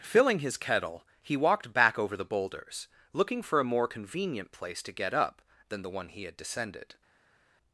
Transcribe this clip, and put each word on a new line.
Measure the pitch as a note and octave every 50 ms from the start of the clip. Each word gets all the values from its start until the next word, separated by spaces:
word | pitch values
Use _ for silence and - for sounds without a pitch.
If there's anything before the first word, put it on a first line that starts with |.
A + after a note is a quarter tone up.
Filling | - - - A3+ C4+ C4+ A3 E3
his | C#3+ C3 -
kettle | - - - A#2+ G2+ F2+ E2 E2 - _ _ _ _
he | _ - D3
walked | C3+ C#3+ E3+ G3+ - - A#2+ G#2+
back | B2+ A#2+ A2+ - -
over | G#2+ F#2+ G#2
the | F#2+ F#2+
boulders | - A2 G2+ F#2+ F#2+ - D2 - - - - - _ _ - _ _ -
looking | C#3+ G3+ - B3 A#3+ -
for | - D#3+ D3
a | C3 B2
more | A#2+ A#2+ A#2+
convenient | A#2 - A2+ G#2 G2 - E3+ G3 F#3 C#3 G2+ F2+ -
place | - - F2+ F2+ F2 - -
to | - -
get | - G2 F#2 B2
up | D3 A2+ C#2+ - - _ _ _ _ _
than | _ G#2+ G2
the | F#2+ F#2
one | F#2 F#2+ F2+
he | F2 F#2+ G#2 G2
had | F2 E2
descended. | - D#2 - - A#2+ A#2 G#2 E2+ - - _ - _ _ _ _ _ _ _ _ _ _ _ _ _ _ _